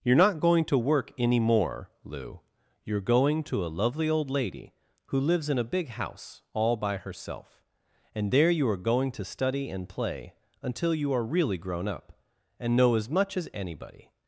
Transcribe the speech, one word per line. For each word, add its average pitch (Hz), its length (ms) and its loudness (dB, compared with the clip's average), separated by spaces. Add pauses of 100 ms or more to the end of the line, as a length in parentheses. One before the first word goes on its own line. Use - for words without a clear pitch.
You're 123 120 6
not 175 240 6
going 170 260 4
to 139 140 2
work 131 400 0
any 120 200 4
more, 95 520 2 (120)
Lou. 67 360 -10 (440)
You're 104 180 -2
going 135 420 2
to 107 200 -2
a 85 40 -2
lovely 120 420 0
old 156 220 0
lady 131 420 -4 (340)
who 135 120 0
lives 151 280 0
in 135 120 0
a 120 40 0
big 151 260 -2
house - 520 -10 (120)
all 113 220 2
by 104 220 -4
herself, - 640 -10 (540)
and 104 160 -2
there 147 180 4
you 160 180 2
are 104 100 0
going 120 340 0
to - 120 -8
study 131 460 -4
and 92 180 -6
play 80 460 -6 (300)
until 165 320 -2
you 143 180 -2
are 120 100 0
really 117 360 0
grown 90 280 -4
up, - 300 -8 (440)
and 120 160 2
know 123 180 6
as 110 140 0
much 190 280 0
as 165 160 -6
anybody." 80 600 -10 (140)